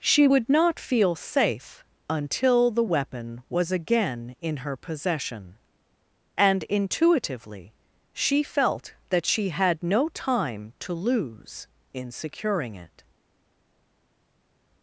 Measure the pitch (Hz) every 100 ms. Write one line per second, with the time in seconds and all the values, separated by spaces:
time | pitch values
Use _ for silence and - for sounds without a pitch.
0 | - - 285 269 226 294 339 - - 247
1 | 190 165 - 285 190 113 - - _ _
2 | - 160 147 - 254 247 240 220 226 156
3 | 135 127 117 117 - 175 165 185 156 233
4 | 175 120 117 127 165 147 139 135 - 156
5 | 185 156 - 110 92 101 _ _ _ _
6 | _ _ _ - 196 190 - 202 196 -
7 | 339 330 - 123 - 101 90 _ _ _
8 | _ - - 285 285 - 233 110 - -
9 | _ 180 - - 196 151 185 160 170 208
10 | 311 - - 240 143 104 107 _ - 170
11 | 202 254 135 107 - - - _ _ 131
12 | 123 - 156 - 214 190 123 101 85 _
13 | _ _ _ _ _ _ _ _ _ _
14 | _ _ _ _ _ _ _ _